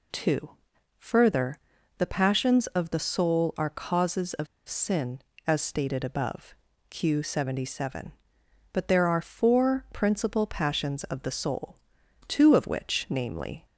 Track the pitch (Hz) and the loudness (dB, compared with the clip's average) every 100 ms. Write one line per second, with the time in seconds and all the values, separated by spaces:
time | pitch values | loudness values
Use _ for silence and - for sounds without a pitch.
0 | _ - - 139 - _ _ _ _ _ | _ -4 0 -2 -4 _ _ _ _ _
1 | - 226 233 135 127 143 _ _ _ _ | 0 4 4 4 -2 -6 _ _ _ _
2 | 180 - 190 202 262 247 - 185 170 160 | -4 2 2 4 4 2 2 -2 -2 -4
3 | - - 170 165 165 - 156 - - 175 | -2 0 2 2 0 0 -4 -4 -2 0
4 | 180 - 180 - 156 _ - - - 180 | 0 -2 -4 -6 -8 _ -12 -8 -2 -2
5 | 123 127 _ _ - 156 - - 139 131 | -2 -8 _ _ -2 0 0 -4 -2 -2
6 | 127 139 123 - - - _ _ _ - | -4 -4 -4 -6 -14 -20 _ _ _ -2
7 | 165 151 147 156 131 131 131 - 135 82 | 0 0 -2 -4 -2 -4 -6 -6 -6 -6
8 | 175 - _ _ _ _ _ - - 185 | -14 -18 _ _ _ _ _ -6 0 2
9 | 175 170 - - 233 247 262 262 - - | 2 0 -4 0 4 4 2 0 -6 -2
10 | 208 208 214 220 214 - 151 147 143 139 | 0 0 -2 -2 -2 -2 -2 -2 -4 -6
11 | - 139 135 - 151 127 - - _ _ | -8 -8 -6 -4 -4 -4 -8 -16 _ _
12 | _ _ - - 302 180 - 78 - - | _ _ -8 4 6 6 4 -6 -4 -6
13 | - 135 120 82 - 156 _ | -4 -4 -4 -6 -8 -10 _